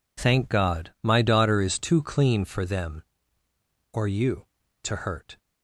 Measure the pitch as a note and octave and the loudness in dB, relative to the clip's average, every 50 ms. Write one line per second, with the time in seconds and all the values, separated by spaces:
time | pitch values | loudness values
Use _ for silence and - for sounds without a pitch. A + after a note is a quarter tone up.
0 | _ _ _ - - B2 B2 C3 A#2 - - G#2 F#2+ F#2 E2+ E2 E2+ - _ _ | _ _ _ -2 0 2 2 2 0 0 0 2 2 2 0 -4 -8 -14 _ _
1 | - A2 A2 A#2+ A#2 A2 A2+ A2 A2 A2 G#2+ G2+ G2 F#2 - - - - E3+ D#3+ | 0 2 2 4 4 4 4 4 4 4 2 2 2 0 -2 -6 0 0 0 0
2 | D3 - - C#3+ C#3+ C3 A#2 G#2 F#2+ - - - F#2 F2+ G2+ F#2 F2 D#2+ D2+ D#2 | 0 -2 0 2 2 2 2 0 -2 -4 -4 -6 -4 -2 -4 -4 -4 -6 -8 -12
3 | _ _ _ _ _ _ _ _ _ _ _ _ _ _ _ _ _ _ - A#2 | _ _ _ _ _ _ _ _ _ _ _ _ _ _ _ _ _ _ -6 -4
4 | G#2+ G2+ G2 G2+ A#2+ C3 F#2 - _ _ _ _ _ _ _ _ - - G#2 F#2 | -2 -2 -2 0 -2 -2 -2 -4 _ _ _ _ _ _ _ _ -10 -8 -8 -6
5 | - G#2+ F2 E2 _ - - _ _ _ _ _ | -6 -8 -8 -8 _ -20 -20 _ _ _ _ _